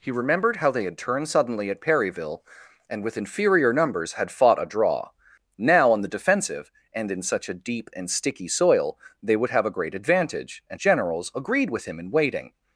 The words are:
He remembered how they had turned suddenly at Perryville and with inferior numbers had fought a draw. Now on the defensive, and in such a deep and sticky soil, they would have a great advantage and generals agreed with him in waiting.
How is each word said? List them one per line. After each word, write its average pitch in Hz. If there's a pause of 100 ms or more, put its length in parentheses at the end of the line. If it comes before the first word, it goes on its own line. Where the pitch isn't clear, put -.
He -
remembered 160
how 160
they 120
had 87
turned 139
suddenly 107
at 98
Perryville 92 (460)
and 107
with 110
inferior 185
numbers 120
had 98
fought 113
a 85
draw. 82 (460)
Now 131
on 104
the 98
defensive, 104 (220)
and 110
in 92
such -
a 101
deep 113
and 90
sticky -
soil, 104 (260)
they 110
would 117
have 117
a 104
great 85
advantage 107
and -
generals 92
agreed 220
with 113
him 82
in 90
waiting. 113 (220)